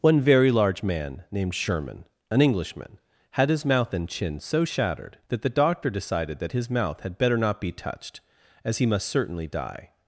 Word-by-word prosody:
One 160 Hz, -1 st, +7 dB
very 130 Hz, -2 st, +7 dB
large 105 Hz, -6 st, +3 dB
man 80 Hz, -4 st, -4 dB
named 95 Hz, -3 st, -3 dB
Sherman, 80 Hz, -6 st, -3 dB, 0.2 s
an 125 Hz, +6 st, +5 dB
Englishman, 125 Hz, -, 0 dB, 0.3 s
had 130 Hz, +2 st, +3 dB
his 155 Hz, -1 st, +1 dB
mouth 130 Hz, -5 st, +2 dB
and 85 Hz, -2 st, -3 dB
chin 75 Hz, -4 st, -4 dB
so 160 Hz, -, 0 dB
shattered 165 Hz, -, -3 dB
that 120 Hz, -, -3 dB
the 135 Hz, -, +1 dB
doctor 145 Hz, +7 st, +2 dB
decided 80 Hz, -7 st, -4 dB
that -, -, -6 dB
his 125 Hz, 0 st, -3 dB
mouth 120 Hz, -3 st, -1 dB
had 95 Hz, 0 st, -9 dB
better 125 Hz, -2 st, +4 dB
not 105 Hz, -2 st, 0 dB
be 90 Hz, -4 st, -4 dB
touched, -, -, -10 dB, 0.4 s
as 115 Hz, 0 st, -2 dB
he 125 Hz, -, +2 dB
must 105 Hz, -4 st, 0 dB
certainly 85 Hz, -2 st, -2 dB
die. -, -, -8 dB
110 Hz, 190 wpm, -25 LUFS, 90-130 Hz, 0.4 s, One